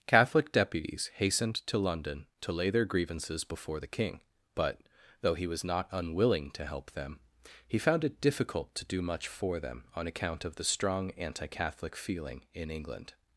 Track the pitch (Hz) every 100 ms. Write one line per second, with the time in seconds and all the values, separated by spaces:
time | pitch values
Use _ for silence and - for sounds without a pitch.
0 | - 117 123 160 147 110 101 85 78 -
1 | - - 98 - 113 110 - 110 95 82
2 | 76 73 73 _ - 85 92 113 107 92
3 | 85 80 - 80 - 82 - 78 69 -
4 | 104 78 _ _ _ - 76 - _ _
5 | - _ - 82 87 82 90 87 92 95
6 | 85 82 120 87 71 - 73 71 - -
7 | 69 78 _ _ - - _ 110 - 165
8 | 156 - 143 - 131 85 69 - - 92
9 | 87 85 - - 95 85 67 62 - -
10 | 85 - 87 82 85 - - - 98 95
11 | 95 - 82 - 76 - 82 - 80 -
12 | - 87 71 65 _ - 80 80 73 53
13 | - - _